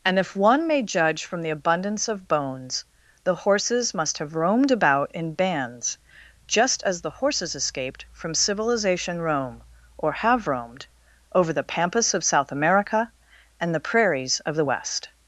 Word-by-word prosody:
And 185 0 +3
if 190 -1 0
one 225 +11 +5
may 300 -3 +2
judge 160 -7 0
from 175 -2 -7
the 160 - -3
abundance 170 +8 0
of 200 -5 -6
bones, 130 -5 -3 0.4
the 185 - +1
horses 210 +6 +1
must 160 -3 -1
have 160 0 -9
roamed 210 +12 +3
about 145 - +3
in 165 -2 -6
bands, 135 -11 -2 0.5
just 235 +4 +3
as 185 -3 -1
the 160 - -6
horses 255 - -1
escaped 135 -1 -4
from 170 -2 -9
civilization 200 -3 +1
roam, 135 -7 -3 0.3
or 155 - -1
have 230 - +1
roamed, 125 -3 -5 0.5
over 180 -3 +3
the 150 - -2
pampas 215 +8 +1
of 185 - -2
South 140 -4 +3
America 200 +10 +2 0.5
and 170 -1 -2
the - - 0
prairies 140 - +2
of 160 - -5
the 160 -1 +1
West. 140 - -3
170 Hz, 160 wpm, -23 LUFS, 150-210 Hz, 0.5 s, one